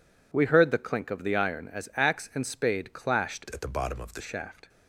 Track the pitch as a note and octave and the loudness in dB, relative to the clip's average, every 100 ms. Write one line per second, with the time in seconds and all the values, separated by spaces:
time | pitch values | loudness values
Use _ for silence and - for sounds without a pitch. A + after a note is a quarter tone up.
0 | _ _ _ C3+ C#3+ D#3+ D#3+ B2+ - A2+ | _ _ _ 0 6 8 6 4 0 -4
1 | G2+ F#2+ F#2+ G2+ G2 D#2+ F#2+ G#2 - - | -4 -6 0 2 2 -2 -8 -10 -8 2
2 | C#3+ D#3+ - C#3 B2+ - B2 G2 F2+ - | 2 0 -6 -6 -6 0 0 0 -4 -6
3 | - A#2+ F#2 - - - - C2+ C2 B1+ | 0 0 0 -8 -12 -10 -6 -4 -4 -6
4 | A#1 - - G2 D#2 - - _ | -8 -12 -10 -8 -10 -14 -20 _